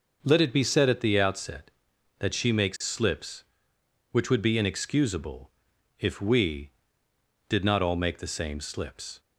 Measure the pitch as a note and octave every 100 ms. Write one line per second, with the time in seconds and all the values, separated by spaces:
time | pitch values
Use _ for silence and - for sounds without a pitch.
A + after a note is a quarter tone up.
0 | _ _ C3 E3 D3+ C#3 A2+ D#3 C3+ A#2
1 | A2 G2+ G2 F#2+ - C#2+ - _ _ _
2 | _ _ G2 - B2 G#2+ G2 - - -
3 | A2 D#2 - - _ _ _ _ _ _
4 | _ A#2+ - B2 G#2+ A2 G2 - - C#3+
5 | C3 F2+ D2 C2 - _ _ _ _ _
6 | G2+ - G2+ B2 F2+ C#2+ C#2+ _ _ _
7 | _ _ _ _ _ G#2 G2+ G2+ F2 F2
8 | F2 E2+ E2+ - D#2+ D2 - - D#2 -
9 | - - _